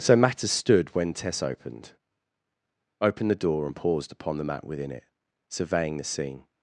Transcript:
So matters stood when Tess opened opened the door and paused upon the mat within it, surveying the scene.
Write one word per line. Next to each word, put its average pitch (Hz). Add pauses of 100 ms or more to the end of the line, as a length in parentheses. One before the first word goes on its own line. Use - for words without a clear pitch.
So 123
matters 120
stood 92
when 87
Tess -
opened 64 (1080)
opened 104
the 95
door 78
and 71
paused 80
upon 78
the 76
mat 73
within 71
it, 62 (460)
surveying 82
the 71
scene. 67 (140)